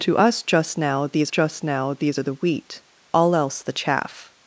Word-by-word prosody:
To 175 - +2
us 230 +4 +5
just 165 -1 +1
now 140 -2 0
these 150 +1 0
just 160 +1 -1
now 140 -2 -1
these 145 0 -2
are 135 - -1
the 135 -1 -4
wheat, 170 +3 -3 0.3
all 170 +1 +5
else 140 -4 -1
the - - -7
chaff. - - -3
155 Hz, 200 wpm, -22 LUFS, 140-165 Hz, 0.3 s, us